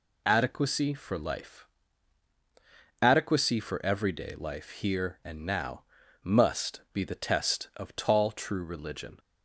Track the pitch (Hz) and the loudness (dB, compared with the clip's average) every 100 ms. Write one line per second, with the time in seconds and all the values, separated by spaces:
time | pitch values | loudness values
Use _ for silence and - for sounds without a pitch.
0 | _ _ 98 110 123 - 143 - 147 143 | _ _ 2 4 4 0 0 2 -2 -4
1 | - 87 76 - - - - _ _ _ | -6 -6 -4 -6 -8 -20 -20 _ _ _
2 | _ _ _ _ _ _ _ - _ _ | _ _ _ _ _ _ _ -20 _ _
3 | 120 143 - 147 - 117 - 95 95 101 | 6 6 4 2 2 0 -2 -2 0 2
4 | 101 82 - - 78 78 - - 101 92 | 0 -2 -10 -8 -6 -8 -10 -4 -2 0
5 | 92 - 80 80 82 98 67 65 _ _ | -2 -6 -12 -8 -4 -4 -4 -10 _ _
6 | _ _ 87 110 107 - - - _ 101 | _ _ 2 4 4 2 -6 -8 _ -6
7 | 87 - - 90 - - - - 98 - | -4 -6 0 0 2 -2 -6 -12 -10 -4
8 | - 107 107 - - 95 85 82 76 71 | 2 4 2 -2 -6 -4 -4 -8 -8 -8
9 | 60 71 _ _ | -12 -16 _ _